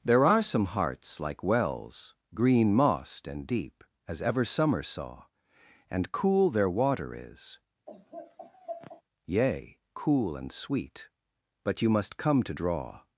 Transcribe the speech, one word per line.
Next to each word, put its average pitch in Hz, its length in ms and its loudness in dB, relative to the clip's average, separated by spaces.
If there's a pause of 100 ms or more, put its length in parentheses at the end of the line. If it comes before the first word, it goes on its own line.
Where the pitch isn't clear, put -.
There 123 220 6
are 214 160 4
some 104 320 0
hearts 80 460 -4
like 76 240 -6
wells, 80 720 -2 (180)
green 117 400 6
mossed 104 540 2
and 71 180 -10
deep 104 380 -6 (240)
As 82 120 -8
ever 120 240 0
Summer 135 380 0
saw; 64 440 -10 (680)
And 92 200 -2
cool 190 380 4
their 104 220 2
water 101 420 -2
is, 60 460 -16 (1600)
yea, 90 540 -2 (160)
cool 120 420 0
and 67 160 -8
sweet; - 560 -6 (560)
But 98 160 -4
you 113 80 4
must 107 300 2
come 143 260 2
to - 100 -6
draw. 78 500 -4 (180)